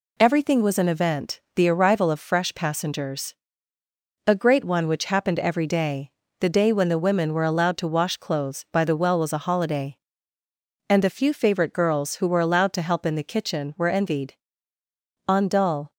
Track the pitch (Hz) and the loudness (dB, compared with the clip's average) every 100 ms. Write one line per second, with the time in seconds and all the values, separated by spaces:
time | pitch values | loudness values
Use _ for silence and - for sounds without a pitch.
0 | _ _ 233 294 285 262 208 196 175 160 | _ _ 4 4 2 2 2 0 0 0
1 | 170 147 - - _ - 175 170 185 208 | 0 -2 -6 -14 _ 2 2 4 2 4
2 | 175 151 - 180 185 - 156 151 160 143 | 2 -2 -2 -2 -2 -6 -6 -4 -6 -6
3 | 139 135 - _ _ _ _ _ _ _ | -8 -8 -12 _ _ _ _ _ _ _
4 | _ _ - 202 240 269 175 175 160 160 | _ _ 0 2 4 2 2 -2 0 -2
5 | - 196 196 170 175 170 156 170 156 139 | -2 -2 0 -2 -2 -2 -2 -2 -2 -6
6 | 139 _ _ _ 180 196 214 208 175 165 | -10 _ _ _ 0 2 2 2 0 0
7 | 180 196 156 160 160 165 170 175 170 165 | 0 0 0 0 0 0 0 -2 -2 -2
8 | 180 - - 156 139 135 - 165 165 156 | -2 -4 -4 -4 -2 -8 -4 -2 0 0
9 | 180 175 156 151 180 180 160 147 139 - | 0 0 -2 -4 -2 -2 -2 -4 -6 -12
10 | _ _ _ _ _ _ _ _ _ 202 | _ _ _ _ _ _ _ _ _ 2
11 | 190 - 277 294 214 202 160 - 170 151 | 2 0 -2 2 0 2 -2 0 0 0
12 | 143 - 180 175 165 175 190 190 165 170 | -4 -4 0 0 2 2 0 -2 -2 -2
13 | 165 156 147 175 - 156 143 151 170 190 | -2 -4 -4 -6 -4 -6 -6 -4 -2 0
14 | 196 147 135 _ _ _ _ _ _ _ | -2 -4 -6 _ _ _ _ _ _ _
15 | _ _ - 190 196 196 190 147 147 | _ _ 0 0 2 2 0 -2 -6